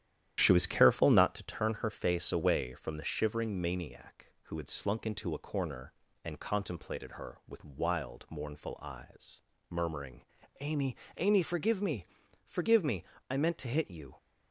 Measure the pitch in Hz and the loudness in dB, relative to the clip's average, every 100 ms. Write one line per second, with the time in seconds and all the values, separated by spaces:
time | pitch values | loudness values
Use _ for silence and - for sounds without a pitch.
0 | _ _ _ - - 87 - - 127 - | _ _ _ 0 6 6 6 6 6 8
1 | 147 107 92 - - - 110 110 110 - | 6 8 6 2 -12 -4 -2 -2 -4 -2
2 | 90 87 - 87 87 80 64 65 - 78 | 0 0 0 2 2 2 -2 -8 -6 -6
3 | - - 110 113 113 95 87 90 76 60 | -6 -2 0 0 -2 0 0 -2 -4 -10
4 | - - - _ - 80 73 - 101 110 | -18 -20 -20 _ -8 -6 -4 -2 0 0
5 | 110 104 90 78 - 101 85 65 64 _ | -2 -4 -4 -4 -4 -2 -2 -4 -12 _
6 | _ _ 82 76 - 104 - 85 - 73 | _ _ -10 -8 -2 -2 -2 -8 -6 -8
7 | 65 71 65 62 - 67 76 67 82 87 | -8 -10 -12 -12 -14 -14 -12 -2 0 0
8 | 65 58 - 78 73 76 73 - 73 64 | -4 -10 -10 -8 -6 -6 -8 -8 -8 -10
9 | - - - - _ _ _ 85 85 76 | -14 -14 -14 -14 _ _ _ -2 0 -2
10 | 67 58 _ _ - - 143 151 135 - | -8 -12 _ _ -20 -8 -4 0 -2 -4
11 | - - 190 208 165 170 185 202 190 117 | -16 -2 2 2 2 0 0 0 -2 -4
12 | - _ _ - _ - 175 226 160 95 | -8 _ _ -20 _ -4 4 4 4 -2
13 | - - _ 139 160 170 117 139 - 85 | -6 -20 _ 0 0 0 -2 -2 -2 -8
14 | 69 - _ _ _ | -12 -16 _ _ _